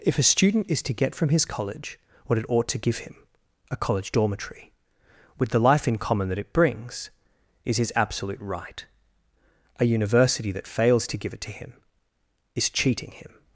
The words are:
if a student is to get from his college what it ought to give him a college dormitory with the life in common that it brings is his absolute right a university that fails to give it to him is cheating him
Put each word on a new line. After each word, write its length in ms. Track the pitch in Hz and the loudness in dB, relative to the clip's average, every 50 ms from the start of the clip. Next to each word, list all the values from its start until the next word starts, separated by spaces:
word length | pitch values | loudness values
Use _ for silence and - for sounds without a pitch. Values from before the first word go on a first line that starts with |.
| - | 0
if 140 | 196 139 | 0 2
a 60 | - 135 | 4 4
student 420 | - - - 185 196 202 220 208 | 4 4 4 4 4 4 2 0
is 140 | - 151 - - | 0 -2 -2 -2
to 120 | - 117 | -4 0
get 180 | - 139 131 - | 0 -2 -2 0
from 160 | - 170 139 | -2 2 2
his 160 | 156 160 - | 2 2 2
college 540 | - - - 107 98 104 - - - - _ _ _ _ _ _ | -2 -4 -6 -6 -6 -8 -10 -12 -14 -16 _ _ _ _ _ _
what 140 | - 120 110 | 0 0 0
it 60 | 110 - | 0 2
ought 180 | 123 117 117 - | 0 0 2 0
to 100 | - 117 | -4 -2
give 200 | - 117 113 - | 0 0 -2 -2
him 160 | - - - - _ _ _ _ _ _ _ _ _ _ | -8 -14 -18 -20 _ _ _ _ _ _ _ _ _ _
a 60 | - | -8
college 360 | - - - 110 95 113 - | -4 -2 -2 -2 -2 -2 -2
dormitory 600 | - 120 107 104 98 - - - - - - _ _ _ _ _ _ _ _ _ - _ - _ _ | 0 2 2 2 -2 -4 -8 -12 -14 -18 -20 _ _ _ _ _ _ _ _ _ -20 _ -20 _ _
with 120 | - 131 - | -4 -2 2
the 100 | - 113 | 2 4
life 280 | 113 127 143 147 - | 6 6 6 4 2
in 120 | - 113 104 | -2 -2 -2
common 280 | - - 113 101 95 95 | 0 0 0 0 0 -2
that 100 | 92 101 | -2 -4
it 140 | 101 _ _ | -6 _ _
brings 580 | 160 170 143 107 104 120 120 - - - - _ _ _ _ _ _ _ _ _ _ _ | 2 2 2 2 -6 -12 -12 -12 -12 -14 -14 _ _ _ _ _ _ _ _ _ _ _
is 120 | - 113 | -2 0
his 160 | 113 117 107 - | 0 -2 0 0
absolute 460 | 117 107 - - - - 98 98 - | 0 0 0 -2 -8 -8 -8 -8 -8
right 420 | 104 98 92 87 - - - - - _ _ _ _ _ _ _ _ _ _ _ _ _ _ _ _ _ _ - | -8 -8 -8 -8 -8 -14 -16 -18 -20 _ _ _ _ _ _ _ _ _ _ _ _ _ _ _ _ _ _ 0
a 60 | 127 | 2
university 680 | 120 117 110 107 101 117 120 131 127 - - 110 104 95 | 2 2 0 2 4 6 6 6 6 4 -2 -4 -6 -6
that 120 | 95 - | -6 -10
fails 400 | - - - 113 120 123 117 - | -8 -2 2 4 4 4 4 2
to 120 | - - | -2 -6
give 180 | 107 - 98 - | -6 -6 -8 -8
it 60 | - | -8
to 100 | - - | -12 -12
him 220 | 104 - - 127 - _ _ _ _ _ _ _ _ _ _ _ _ _ _ _ _ | -12 -14 -16 -16 -18 _ _ _ _ _ _ _ _ _ _ _ _ _ _ _ _
is 120 | 117 - | -4 -4
cheating 440 | - - - - 135 117 - - - | -2 -2 0 0 2 0 0 -6 -14
him 300 | - - - - - _ _ _ _ | -16 -18 -20 -20 -20 _ _ _ _